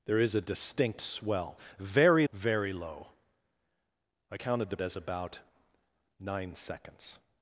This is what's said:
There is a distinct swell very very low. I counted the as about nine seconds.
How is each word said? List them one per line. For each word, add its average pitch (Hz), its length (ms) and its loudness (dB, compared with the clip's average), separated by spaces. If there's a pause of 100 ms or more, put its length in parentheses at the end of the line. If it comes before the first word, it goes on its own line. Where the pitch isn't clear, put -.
There 110 140 2
is 113 160 2
a 104 60 4
distinct 110 600 -2
swell 95 560 -4 (220)
very 147 540 6
very 101 400 0
low. 80 340 -10 (1200)
I 98 60 -10
counted 120 360 -2
the 95 100 -2
as 92 160 -2
about 90 440 -6 (800)
nine 95 340 -6
seconds. - 640 -12 (220)